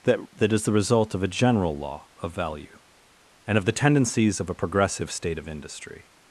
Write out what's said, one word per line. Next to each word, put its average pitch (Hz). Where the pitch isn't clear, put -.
That 113
that 110
is 107
the 113
result 107
of 92
a 98
general 95
law 71
of 85
value, 80
and 107
of 98
the 113
tendencies 123
of 85
a 87
progressive 92
state 82
of 76
industry. -